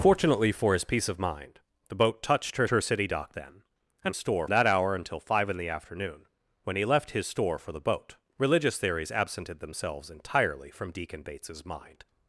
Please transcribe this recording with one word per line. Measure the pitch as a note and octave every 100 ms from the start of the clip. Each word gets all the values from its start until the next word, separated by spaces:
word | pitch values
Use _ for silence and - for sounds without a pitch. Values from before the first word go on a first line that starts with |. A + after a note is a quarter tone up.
Fortunately | G3 F#3 E3+ A2 A2
for | - A2
his | F2+
peace | - A#2+ -
of | F2
mind, | F#2 D2 C#2 _ _ _ _
the |
boat | F#2+ A2+ -
touched | - C#3+ - -
her | A#2
her | A#2
city | - G#2+ G2+
dock | E2 D2 -
then, | C#2 F2+ _ _ _ _
and | - -
store | - F#2+ D#2
that | G#2+ A#2
hour | F#2+ F#2+
until | F#2 E2+ D#2+
five | - G#2+ G2+
in | F2+
the | E2+
afternoon, | D#2 - F2 G2 D2+ _ _ _ _
when | - F#2+
he |
left | G#2 D3 -
his | A2 F2+
store | - G2 D#2+
for | -
the | D#2
boat, | A2+ G#2 - - _ -
religious | C3+ E3 C#3+ -
theories | F#2+ E2 D#2
absented | A2 G2+ - F2+ D#2
themselves | D#2 D#2+ F2 D2 -
entirely | - - C#3+ G2+ C#2 C#2
from | - F#2
Deacon | F2 F2 D#2+
Bates's | D#2 C#2+ - D#2
mind. | F2+ D2+ - _ - _